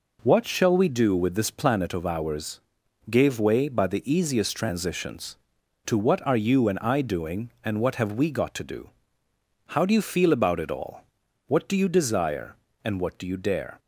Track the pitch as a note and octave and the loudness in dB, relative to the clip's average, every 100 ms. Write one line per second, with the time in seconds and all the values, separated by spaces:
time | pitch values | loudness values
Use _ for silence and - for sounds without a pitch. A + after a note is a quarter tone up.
0 | _ _ A#2 G3 - - F#3 F3+ F#3 A#2 | _ _ 4 4 2 2 4 4 2 4
1 | A2 F#2 F2+ F#2 A2 - D3 G#2+ F2 F#2 | 2 4 2 0 -4 0 2 2 0 -2
2 | F2 E2 D#2 D2+ - - _ _ _ _ | -4 -4 -4 -6 -8 -14 _ _ _ _
3 | - A#2+ C#3 A#2 G#2+ A2+ C#3+ A#2 F#2+ G2+ | 0 2 2 2 2 2 0 0 0 -2
4 | - E3 D#3+ B2 G2 - A2 F2 E2+ D#2+ | 0 0 0 0 -2 -2 -4 -2 -4 -6
5 | - G#1+ - - _ _ _ _ - A2 | -10 -10 -14 -16 _ _ _ _ -2 0
6 | A2+ F#3 C#3 B2 G#2+ C3+ G#2+ G2 A2 C#3 | 2 0 0 0 4 4 2 0 -2 -2
7 | B2+ F2+ D#2+ F#2 A#2+ _ A2 G#2+ B2 C3 | -2 -4 -4 -6 -8 _ -6 -2 -2 0
8 | G#2+ G#2 D#3+ A#2+ E2+ - C#2 A#1 - _ | -4 0 -2 -2 -4 -6 -10 -12 -14 _
9 | _ _ _ _ _ _ _ D3 F#3 A3 | _ _ _ _ _ _ _ -2 2 0
10 | - F3+ F3 C3+ F#2+ E2+ D#2 C2 - - | 0 2 4 4 2 0 -4 -6 -8 -12
11 | _ _ _ _ _ D#3 - G3 F#3+ F3 | _ _ _ _ _ -2 0 -2 2 2
12 | C3 G#2 D#2+ C#2+ A1 - _ _ A2 G2 | 2 0 0 -4 -8 -18 _ _ -6 -2
13 | F2 - F2+ F#2+ G2+ F2 B1 - | -4 -6 -8 -4 -2 -2 -6 -14